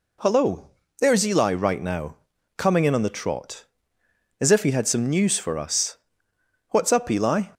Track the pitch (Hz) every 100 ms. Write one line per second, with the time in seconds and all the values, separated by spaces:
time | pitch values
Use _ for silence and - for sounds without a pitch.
0 | _ _ 202 247 254 85 - _ _ _
1 | 277 233 208 180 107 92 98 95 - 87
2 | 73 - _ _ _ - 190 180 151 131
3 | 104 - - 71 - - _ _ _ _
4 | _ _ _ _ 135 208 151 131 110 120
5 | 123 165 196 - - 80 73 - - -
6 | _ _ _ _ _ _ _ 226 - 240
7 | 240 202 156 180 196